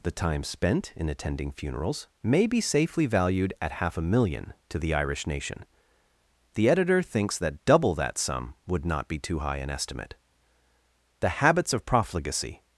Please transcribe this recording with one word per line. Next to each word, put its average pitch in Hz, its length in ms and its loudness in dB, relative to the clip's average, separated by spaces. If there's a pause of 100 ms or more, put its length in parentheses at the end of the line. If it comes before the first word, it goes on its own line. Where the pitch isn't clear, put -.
The 87 80 -2
time 78 320 -2
spent - 520 -2
in 80 140 -2
attending 71 420 -4
funerals 73 560 -6 (160)
may 160 240 4
be 233 140 2
safely 160 440 0
valued 95 560 2
at 78 120 -4
half - 240 -2
a 82 100 -2
million 90 460 2 (160)
to 87 100 -4
the 78 160 0
Irish 73 320 -2
nation; - 360 -6 (920)
the 110 160 6
Editor 185 320 4
thinks 101 340 0
that 76 280 -4
double 135 280 6
that 71 240 -2
sum 64 480 -4
would 87 200 -2
not 78 240 -2
be 78 100 -4
too 82 200 -4
high 71 180 -4
an 67 120 -6
estimate. 65 460 -8 (1040)
The 104 80 0
habits 165 460 2
of 117 120 -2
profligacy 69 760 -2 (140)